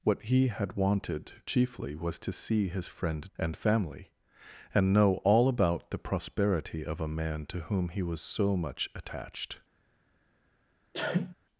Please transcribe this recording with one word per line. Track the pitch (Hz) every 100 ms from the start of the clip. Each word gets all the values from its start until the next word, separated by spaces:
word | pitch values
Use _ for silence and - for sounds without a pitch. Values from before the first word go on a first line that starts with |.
What | - 98
he | 107 131 131
had | 101 98
wanted | 98 95 101 - 78 - -
chiefly | - 127 123 - 69
was | 76 85 82
to | -
see | - - 110 95
his | 90 85
friend | - 85 78 92 -
And | 82 78
family, | 107 113 82 69 - _ _ _ - - -
and | 104 95
know | 101 104 92
all | 98 110 127
about | 120 87 87 -
the | 95
prosperity | - 90 - - 104 87 - 80
of | 76 80
a | 78
man | 80 80 78 76
to | 90
whom | - 98 87
he | 101
was | 87 82
so | - - 101
much | 95 78 - -
attached. | - - 69 - - - - _ _ _ _ _ _ _ _ _ _ _ _ _ - - 185 - - _